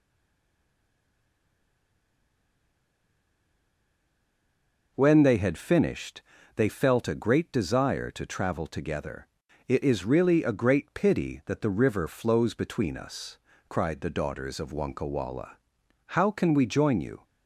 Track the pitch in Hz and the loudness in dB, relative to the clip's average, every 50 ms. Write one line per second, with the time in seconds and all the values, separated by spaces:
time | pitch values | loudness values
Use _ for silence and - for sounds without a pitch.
0 | _ _ _ _ _ _ _ _ _ _ _ _ _ _ _ _ _ _ _ _ | _ _ _ _ _ _ _ _ _ _ _ _ _ _ _ _ _ _ _ _
1 | _ _ _ _ _ _ _ _ _ _ _ _ _ _ _ _ _ _ _ _ | _ _ _ _ _ _ _ _ _ _ _ _ _ _ _ _ _ _ _ _
2 | _ _ _ _ _ _ _ _ _ _ _ _ _ _ _ _ _ _ _ _ | _ _ _ _ _ _ _ _ _ _ _ _ _ _ _ _ _ _ _ _
3 | _ _ _ _ _ _ _ _ _ _ _ _ _ _ _ _ _ _ _ _ | _ _ _ _ _ _ _ _ _ _ _ _ _ _ _ _ _ _ _ _
4 | _ _ _ _ _ _ _ _ _ _ _ _ _ _ _ _ _ _ _ - | _ _ _ _ _ _ _ _ _ _ _ _ _ _ _ _ _ _ _ 4
5 | 135 147 156 156 143 139 123 101 101 95 82 - - - 175 165 101 67 60 - | 6 8 8 8 8 8 6 4 2 -2 -2 -4 -2 2 2 4 4 2 -2 -8
6 | - - _ - _ _ _ _ - _ _ - 110 101 - - - 135 127 120 | -12 -16 _ -20 _ _ _ _ -20 _ _ -2 -2 -2 0 0 2 2 2 2
7 | - - 80 67 - 104 123 156 165 _ - 127 95 80 110 127 135 135 95 65 | 0 -4 -8 -4 0 2 2 2 2 _ -2 -2 0 0 0 0 2 0 -2 -4
8 | 60 62 - - 71 - - - 101 92 85 76 80 - - 82 71 71 76 73 | -6 -8 -10 -12 -12 -10 -6 -4 -4 -4 -2 -4 -8 -8 -8 -8 -6 -6 -6 -6
9 | - 76 - - - _ _ _ _ _ _ _ _ - 123 - - 143 123 95 | -8 -10 -14 -14 -18 _ _ _ _ _ _ _ _ 0 0 2 4 2 2 2
10 | 90 107 139 170 185 180 175 165 - 120 107 90 120 123 139 147 - _ _ - | 2 2 2 4 4 4 2 2 2 -2 -4 0 2 2 2 2 0 _ _ 0
11 | - 202 170 98 69 65 65 69 _ - 98 - - 110 95 98 127 135 101 98 | 2 2 2 2 -2 -6 -8 -10 _ -8 -6 -4 -2 -2 0 2 2 2 2 -2
12 | 82 76 - - - 113 113 117 120 113 - - 101 - - - 104 78 65 60 | -6 -6 -8 -4 0 2 2 2 2 0 -2 -6 -8 -6 -4 -4 -4 -4 -4 -8
13 | - - - - - - - _ _ _ _ _ _ _ - 113 92 82 78 67 | -12 -14 -14 -16 -16 -16 -18 _ _ _ _ _ _ _ -4 -2 -2 -2 -4 -4
14 | - 85 73 - 78 71 67 67 65 67 64 - 80 65 71 73 73 69 65 - | -6 -6 -4 -2 -4 -4 -4 -6 -10 -10 -8 -8 -10 -8 -6 -6 -6 -6 -6 -8
15 | 80 73 71 71 65 64 64 62 50 - - _ _ _ _ _ _ _ _ _ | -6 -4 -4 -4 -6 -6 -8 -10 -12 -14 -18 _ _ _ _ _ _ _ _ _
16 | _ - - 165 185 208 196 - 185 170 151 143 139 104 - 135 151 147 127 92 | _ -4 0 0 0 0 0 0 0 2 4 2 2 2 2 2 2 2 2 0
17 | 67 57 52 - _ _ _ _ _ | -2 -6 -12 -16 _ _ _ _ _